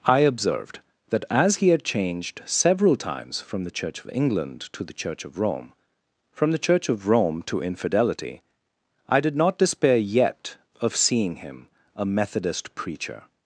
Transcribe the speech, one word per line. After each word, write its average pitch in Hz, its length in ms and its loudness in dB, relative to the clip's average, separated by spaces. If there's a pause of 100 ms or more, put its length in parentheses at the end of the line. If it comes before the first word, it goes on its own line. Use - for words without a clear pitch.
I 127 140 6
observed, 104 600 0 (300)
that 110 200 -2
as 175 280 2
he 190 120 4
had 165 140 4
changed 87 640 -4
several 185 500 4
times 64 460 -8
from 95 220 -6
the 87 80 -6
Church - 320 -8
of - 80 -14
England 87 640 -2
to - 100 -10
the 82 100 -10
Church - 320 -8
of 71 120 -12
Rome, 73 360 -2 (580)
from 156 200 0
the 160 60 0
Church 175 320 0
of 101 180 -2
Rome 92 360 2
to - 180 -4
infidelity, 90 800 -2 (680)
I 123 120 2
did 147 160 0
not 165 220 2
despair 143 400 4
yet 110 600 0 (220)
of 117 160 -2
seeing 104 420 0
him 65 300 -16 (280)
a 104 100 -4
methodist 98 680 -2
preacher. - 500 -10 (220)